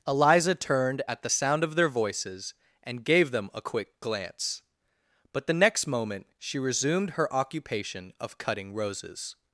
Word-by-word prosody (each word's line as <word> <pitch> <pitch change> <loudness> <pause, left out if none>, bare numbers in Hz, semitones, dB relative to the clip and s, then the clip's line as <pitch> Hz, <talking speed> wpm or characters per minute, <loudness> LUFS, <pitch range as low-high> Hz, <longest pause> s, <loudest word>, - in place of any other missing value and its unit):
Eliza 155 +6 +6
turned 135 -3 0
at - - -6
the - - -4
sound 145 +4 +3
of 155 -2 -1
their 170 0 +5
voices 100 -6 -3 0.3
and 120 -1 -9
gave 160 -2 +5
them 100 -5 -3
a - - -9
quick - - -6
glance. - - -4 0.7
But 135 0 -5
the 165 - +3
next 195 0 +5
moment 110 -7 -4
she 140 - -5
resumed 140 +9 +1
her 160 -3 -1
occupation 130 - -4
of - - -10
cutting 100 -3 -5
roses. 105 -2 -6
135 Hz, 155 wpm, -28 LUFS, 110-160 Hz, 0.7 s, Eliza